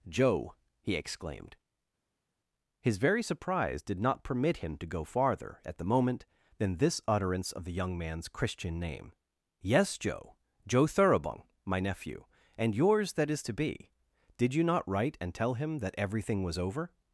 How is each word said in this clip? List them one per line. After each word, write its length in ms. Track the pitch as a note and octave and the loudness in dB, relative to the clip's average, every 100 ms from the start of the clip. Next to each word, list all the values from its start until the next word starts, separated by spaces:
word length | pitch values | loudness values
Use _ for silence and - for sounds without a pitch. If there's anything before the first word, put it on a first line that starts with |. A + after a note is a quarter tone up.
| F#2 | -4
"Joe!" 460 | E2 C3 F2 A#1 - _ _ | 2 4 4 -2 -12 _ _
he 140 | - | -2
exclaimed. 600 | E2+ - - E2+ A#1+ G1+ - _ _ _ _ _ _ _ _ _ _ _ _ | -2 -4 -10 -10 -10 -14 -20 _ _ _ _ _ _ _ _ _ _ _ _
His 160 | B2+ G2 | 0 2
very 240 | C3+ A3+ | 4 2
surprise 600 | A3 D#3 - F#3 F#2 C2 | 0 -6 -2 0 0 -2
did 180 | - F#2 | -4 0
not 240 | B2 - | 0 0
permit 340 | - B2 D3+ - | -2 0 0 0
him 200 | D#2+ D2 | -6 -8
to 80 | E2+ | -6
go 180 | E2+ | -6
farther, 580 | D#2 A#2+ C3 G2+ - - | -2 0 2 0 -6 -12
at 140 | - - | -14 -6
the 60 | |
moment, 420 | E2+ B2+ B2+ B2 - _ _ _ | 2 2 2 -2 -10 _ _ _
than 200 | G2+ F2 | -2 2
this 240 | D3 - - | 0 2 0
utterance 440 | G#2 F#2+ F#2 F#2 | 2 2 -2 -4
of 140 | - F2 | -8 -6
the 80 | |
young 240 | F2 F#2 F2 | -4 -4 -4
man's 300 | E2 E2 - | -4 -6 -8
Christian 520 | - A2+ - F#2 E2+ | -4 -4 -4 -6 -4
name. 320 | E2+ C2+ - _ _ _ _ _ | -6 -8 -14 _ _ _ _ _
"Yes, 360 | F#2 C3+ G3 - | 2 2 2 -2
Joe, 400 | G#2+ - - _ _ _ G2 | -4 -6 -12 _ _ _ 2
Joe 220 | B2 D3+ | 4 4
Thoroughbung, 600 | - G3 G#2+ D2 A1 - _ - | 6 6 4 2 -10 -18 _ -2
my 140 | F#2 | 0
nephew, 460 | F#2+ F#2+ - - - _ _ - | 0 -4 -8 -12 -16 _ _ -2
and 160 | A2+ | 0
yours 400 | G#2 F3+ G#3+ G3+ | 4 4 4 0
that 160 | - D3+ | -2 -2
is 140 | D3+ | -2
to 100 | - | -4
be. 380 | G2+ D3+ - - _ _ _ _ - | -4 -4 -4 -16 _ _ _ _ 0
Did 180 | B2 C#3+ | 2 4
you 80 | |
not 240 | E3+ E3+ - | 4 2 2
write 300 | G2 C3 - | 0 0 -2
and 140 | F2+ - | -6 -2
tell 180 | A2+ | -2
him 240 | B2 D#3 D#3 | 0 -2 -2
that 160 | F#2+ - | -4 -2
everything 460 | G2+ A2 G2+ G#2 | -2 -2 0 0
was 160 | F#2 E2+ | 0 0
over?" 360 | F2+ B2 E3+ _ _ | -2 -4 -8 _ _